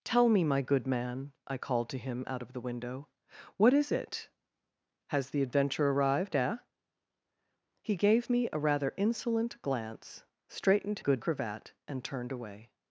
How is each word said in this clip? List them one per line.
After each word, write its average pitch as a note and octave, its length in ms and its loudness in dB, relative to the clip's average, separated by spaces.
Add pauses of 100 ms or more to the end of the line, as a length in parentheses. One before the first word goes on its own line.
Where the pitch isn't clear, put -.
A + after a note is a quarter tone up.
"Tell A#3+ 240 4
me, G#3 160 4
my C#3+ 180 2
good C3 260 2
man," B2+ 440 -4 (160)
I C3+ 100 -4
called A#2+ 320 -2
to C#3 80 -6
him B2 300 -6
out B2+ 140 -6
of B2 120 -12
the B2+ 60 -6
window. B2 480 -8 (500)
"What A#3 160 8
is C#4+ 180 2
it? - 380 -4 (800)
Has C#3 220 -2
the C#3+ 120 0
'Adventure' C#3 500 2
arrived, C#3 440 2
eh?" D3 220 2 (1300)
He G#3 120 0
gave G#3+ 340 2
me B3 220 0
a D#3+ 80 -4
rather D3 380 2
insolent A3+ 640 -2
glance, A2+ 640 -6 (260)
straightened G3+ 500 0
good C3 260 0
cravat, A#2 540 -6 (160)
and C3 160 -6
turned B2 280 -6
away. A2+ 400 -10 (180)